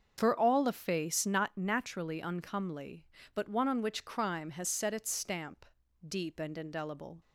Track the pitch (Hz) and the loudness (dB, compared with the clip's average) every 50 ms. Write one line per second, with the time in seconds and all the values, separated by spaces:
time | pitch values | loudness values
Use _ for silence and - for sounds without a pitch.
0 | _ _ _ - 220 226 - - 220 240 254 277 277 247 - - - - 175 160 | _ _ _ 4 4 4 6 6 6 6 6 6 4 2 0 -2 0 0 2 2
1 | 156 165 - - - 202 196 190 208 - _ 196 185 196 214 247 247 - - 190 | 2 0 0 0 2 4 4 4 2 2 _ -2 0 2 2 0 0 -4 -6 -4
2 | 170 160 160 160 - 175 175 175 165 - - 202 196 180 156 143 139 139 - 165 | -4 -4 -4 -4 -2 -2 -4 -4 -4 -4 -4 -2 -2 -2 -4 -6 -8 -10 -12 -14
3 | - - - - - - _ 214 208 - 208 226 262 269 269 240 214 220 220 - | -18 -20 -20 -20 -20 -6 _ -4 -4 0 2 2 4 4 2 2 2 0 -2 -2
4 | - - - - 226 196 175 165 156 156 147 165 180 175 - - 226 214 214 220 | -8 -4 -2 0 0 2 0 -2 -4 -6 -6 -2 -2 -2 0 2 0 0 0 -2
5 | - - - - - - 190 170 156 147 - _ - - _ _ _ _ _ _ | -2 -2 -4 -2 -2 -2 -2 -4 -4 -8 -10 _ -20 -20 _ _ _ _ _ _
6 | - 156 190 190 175 160 - - 160 151 156 165 160 156 151 160 151 151 151 143 | -10 -4 -2 -2 -2 -2 -4 -4 -4 -4 -4 -6 -6 -4 -4 -4 -4 -4 -6 -8
7 | 156 135 165 165 _ _ | -10 -12 -14 -16 _ _